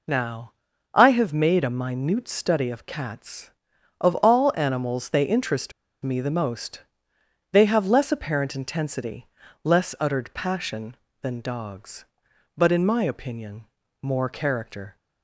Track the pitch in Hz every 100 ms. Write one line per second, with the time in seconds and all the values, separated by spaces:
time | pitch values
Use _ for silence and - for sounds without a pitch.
0 | - 135 120 113 113 _ _ _ _ -
1 | 254 240 202 151 156 180 135 123 127 127
2 | 139 220 - - - 160 127 117 - 151
3 | 127 113 - - - _ _ _ _ _
4 | 180 170 220 247 269 - 143 127 123 123
5 | - 147 143 240 - 139 - - _ _
6 | 135 127 135 165 143 120 - - _ _
7 | _ _ _ _ _ 196 208 220 190 247
8 | 277 285 - 147 139 135 131 165 151 -
9 | 123 123 - _ - _ 151 170 - -
10 | 151 139 120 - 185 185 - 110 110 -
11 | _ _ 135 120 120 123 107 95 - -
12 | - _ _ _ _ - 170 175 185 233
13 | 180 - 127 117 107 104 110 _ _ _
14 | 135 131 131 - 147 123 110 101 95 _
15 | _ _